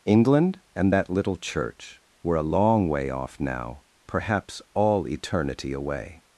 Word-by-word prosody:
England 145 - +6 0.2
and 95 +2 +3
that 95 -2 +3
little 95 +1 0
church - - -6 0.2
were 85 -1 +1
a 75 - 0
long 100 +5 +4
way 70 -3 -1
off 65 -1 -6
now, 65 -3 -5 0.2
perhaps - - -2
all 105 -3 +3
eternity 65 0 -4
away. 70 +1 -7
90 Hz, 140 wpm, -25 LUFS, 70-105 Hz, 0.2 s, England